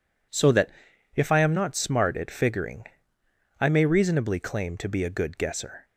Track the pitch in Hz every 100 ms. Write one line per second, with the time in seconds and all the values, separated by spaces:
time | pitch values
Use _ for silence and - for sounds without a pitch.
0 | _ _ _ - 147 113 - - _ _
1 | _ - 143 156 156 165 185 - - 127
2 | 95 - 85 - 127 107 60 67 - _
3 | _ _ _ _ _ _ 143 156 156 180
4 | 185 160 110 92 - 110 87 87 101 98
5 | 87 95 80 80 80 - - - _